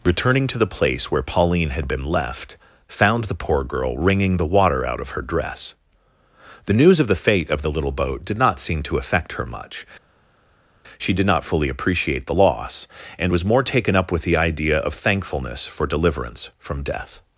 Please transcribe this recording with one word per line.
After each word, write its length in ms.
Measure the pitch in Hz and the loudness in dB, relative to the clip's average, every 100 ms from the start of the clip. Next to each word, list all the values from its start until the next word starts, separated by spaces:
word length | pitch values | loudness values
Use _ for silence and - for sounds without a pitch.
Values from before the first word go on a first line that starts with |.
Returning 440 | 92 87 123 135 135 | 0 0 2 2 0
to 100 | 113 | 0
the 100 | 101 | -2
place 440 | - 73 64 - | 2 0 0 -2
where 100 | 76 | -2
Pauline 480 | 69 92 87 87 80 | 0 2 2 2 0
had 180 | 76 67 | -2 -4
been 160 | 67 | -4
left, 540 | 67 85 62 - - - _ _ _ | -2 -2 -4 -8 -14 -18 _ _ _
found 380 | - 104 117 | 2 2 2
the 100 | 110 | -2
poor 280 | 82 - 73 | -6 0 0
girl 320 | 67 67 65 62 | 0 -4 -4 0
wringing 380 | 87 98 95 90 | 2 2 2 2
the 100 | 78 | 2
water 360 | 98 92 65 | 4 4 2
out 160 | 62 62 | -2 -4
of 120 | 65 | -6
her 100 | - | -8
dress. 540 | 64 80 - - - - _ _ _ _ _ _ - - | -4 -4 -2 -4 -6 -6 _ _ _ _ _ _ -20 -14
The 80 | - | 0
news 260 | 107 165 170 | 6 8 8
of 80 | 120 | 4
the 140 | 90 | 2
fate 300 | - 101 73 | 4 2 2
of 100 | 76 | -2
the 80 | 76 | 0
little 220 | 76 69 | -2 -4
boat 340 | 67 67 64 | -2 -4 -4
did 140 | - 107 | -6 0
not 200 | 123 92 | 0 0
seem 220 | - 78 | -2 -2
to 140 | 71 69 | -2 -4
affect 360 | - 87 - | -2 -4 -2
her 120 | - | -8
much, 400 | 60 53 - - - - _ _ _ _ _ _ _ _ - - | -8 -12 -14 -16 -16 -20 _ _ _ _ _ _ _ _ -20 -6
she 140 | - | -2
did 140 | 95 98 | 0 2
not 180 | 80 | 2
fully 240 | - 80 73 | 0 0 0
appreciate 580 | 64 - 87 - 67 - | 0 0 0 -2 -4 -2
the 80 | |
loss, 560 | 80 95 57 - - - - - - | 4 4 4 -4 -6 -6 -14 -18 -4
and 160 | 90 | 0
was 140 | 87 90 | 0 4
more 180 | 123 | 2
taken 320 | 127 131 - 95 | 2 0 2 2
up 160 | 90 | 2
with 120 | 85 | -2
the 120 | 90 82 | 0 2
idea 440 | 82 76 78 76 | 2 0 0 0
of 140 | - | -2
thankfulness 720 | - 113 98 85 73 60 58 - | -2 -2 -2 -2 -6 -6 -6 -6
for 200 | - 73 | -4 -2
deliverance 640 | 76 82 69 60 58 - _ | 2 2 0 -8 -8 -10 _
from 260 | - 71 | -10 -6
death. 400 | 69 52 - - _ | -4 -6 -10 -18 _